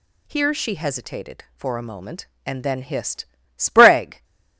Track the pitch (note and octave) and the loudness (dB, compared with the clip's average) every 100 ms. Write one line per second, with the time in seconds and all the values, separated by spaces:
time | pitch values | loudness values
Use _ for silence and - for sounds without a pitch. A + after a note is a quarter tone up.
0 | _ _ _ C#4+ D4 D4 - E3+ D#3 C3+ | _ _ _ -2 -2 -2 -6 -4 -6 -6
1 | - A2+ - - - _ C#3 A#2+ A#2 G2 | -10 -12 -12 -16 -20 _ -6 -4 -8 -10
2 | F#2+ F#3 - _ - C3+ C3+ C3 C3 C3+ | -12 -12 -16 _ -8 -6 -4 -4 -4 -8
3 | - - - _ _ - - - A3+ C3+ | -6 -12 -16 _ _ -8 0 8 8 8
4 | F2 - _ _ _ | -2 -18 _ _ _